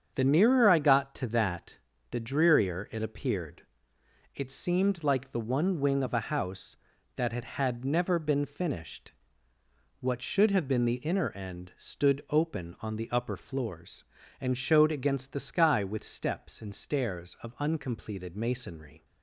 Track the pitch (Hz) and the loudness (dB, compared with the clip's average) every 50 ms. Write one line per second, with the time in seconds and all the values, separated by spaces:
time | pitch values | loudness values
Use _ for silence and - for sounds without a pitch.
0 | _ _ _ - 127 135 143 165 208 240 262 262 240 208 180 160 139 147 135 139 | _ _ _ 0 2 4 6 6 6 6 6 6 6 6 4 4 6 6 4 4
1 | 131 - _ - 127 110 110 117 107 95 87 85 _ - - _ _ _ _ _ | 4 -4 _ -6 -6 0 2 2 2 2 -2 -4 _ -16 -20 _ _ _ _ _
2 | _ _ - 120 113 117 135 151 165 175 160 127 101 92 85 90 104 - - 110 | _ _ -6 -6 -6 -2 0 2 6 6 6 6 4 2 0 -4 -6 -6 -4 -4
3 | 110 110 - - - 131 107 92 82 76 80 - - _ _ _ _ _ _ _ | -4 -6 -6 -4 -2 -2 -2 0 -2 -8 -12 -18 -20 _ _ _ _ _ _ _
4 | _ _ _ _ _ _ _ - 139 131 - - - 185 175 180 190 202 190 - | _ _ _ _ _ _ _ -10 -8 -6 -4 -4 -2 0 2 2 2 2 0 2
5 | - 143 139 131 131 - - 120 110 110 127 139 165 190 185 151 135 139 139 139 | 2 2 2 0 -2 -4 -6 -4 -2 0 0 0 2 0 0 0 0 2 2 2
6 | 135 117 123 117 - - 151 143 98 92 95 - - - - _ _ _ _ _ | 0 0 -2 -4 -2 -2 -2 -2 -2 -4 -6 -8 -10 -12 -12 _ _ _ _ _
7 | _ _ _ - 123 117 107 123 117 - - - 139 127 120 120 123 135 147 170 | _ _ _ -4 -4 -2 -2 -4 -8 -8 -4 -2 -2 -2 -2 -2 -2 0 0 0
8 | 175 190 180 165 156 147 143 143 147 - - - 180 175 113 82 82 - - - | 2 2 0 0 2 2 2 2 0 -2 -4 -4 -2 -2 -2 -4 -6 -10 -14 -16
9 | _ - _ _ _ _ _ _ _ _ _ _ _ _ _ _ _ _ _ _ | _ -20 _ _ _ _ _ _ _ _ _ _ _ _ _ _ _ _ _ _
10 | 127 127 123 120 - - - 190 208 214 196 190 147 127 135 123 120 117 120 123 | -4 -4 -2 -2 -6 -4 2 4 4 6 4 2 2 2 2 2 4 2 0 0
11 | - 151 180 196 151 110 - 98 95 92 90 87 90 90 - _ - - - _ | -2 0 0 0 0 -2 -2 -6 -8 -6 -8 -8 -10 -12 -12 _ -8 -8 -2 _
12 | 147 139 139 139 - - 147 156 165 - - 95 85 85 85 _ - 110 110 107 | 4 2 2 2 -2 0 0 0 0 0 -4 -6 -6 -6 -10 _ -6 -6 -4 -4
13 | 113 - 120 123 123 - 101 - - - 131 135 123 104 85 80 87 - - - | -4 -2 -2 -2 -2 -2 -6 -6 -6 -6 -4 -4 -4 -4 -6 -10 -12 -14 -14 -14
14 | - _ _ - - - - _ 131 127 127 127 - - 160 151 151 151 156 139 | -16 _ _ -20 -20 -20 -14 _ -2 -2 -2 -2 0 4 6 6 6 4 2 0
15 | 123 143 135 131 - - - 143 - - - - 165 156 139 110 101 95 104 107 | 0 0 0 0 -4 -4 -4 -4 -4 -2 2 2 4 4 4 2 0 -2 -4 -6
16 | - - - - - 139 101 - _ - - - 117 104 98 - - - 147 139 | -4 -6 -6 -2 -2 -2 -4 -4 _ -12 -10 -8 -8 -6 -6 -6 -4 -2 -2 -2
17 | 127 107 92 87 87 - - _ - 117 - - 143 156 160 156 - 135 120 - | 0 -2 -4 -6 -8 -12 -12 _ -12 -12 -8 -4 -2 -2 -2 -2 -2 -4 -6 -4
18 | - - 104 92 90 90 87 104 113 120 127 - - 98 85 78 78 71 80 78 | -6 -8 -6 -6 -6 -6 -6 -2 -2 -2 -2 -2 -4 -8 -10 -10 -14 -16 -18 -20
19 | _ _ _ _ | _ _ _ _